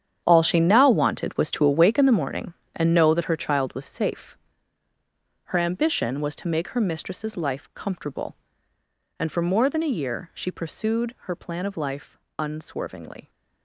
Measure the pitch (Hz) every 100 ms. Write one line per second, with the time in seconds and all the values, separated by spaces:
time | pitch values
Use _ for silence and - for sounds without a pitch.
0 | _ _ - 165 160 165 165 214 277 180
1 | 120 90 - - 156 - 147 147 180 240
2 | 269 208 139 - - - _ - 165 170
3 | 156 160 165 160 - 143 135 - - -
4 | 202 - - - _ _ _ _ _ _
5 | _ _ _ _ _ 175 175 180 320 -
6 | 117 139 147 - 175 160 175 247 196 160
7 | - 185 220 185 151 135 - - - 185
8 | - - - - _ _ _ _ _ _
9 | _ _ 160 175 175 196 269 311 320 196
10 | 127 117 - - - - 165 - 214 226
11 | 233 - - 175 - 170 196 180 143 139
12 | - _ _ - 151 151 - - 90 90
13 | 82 - - _ _ _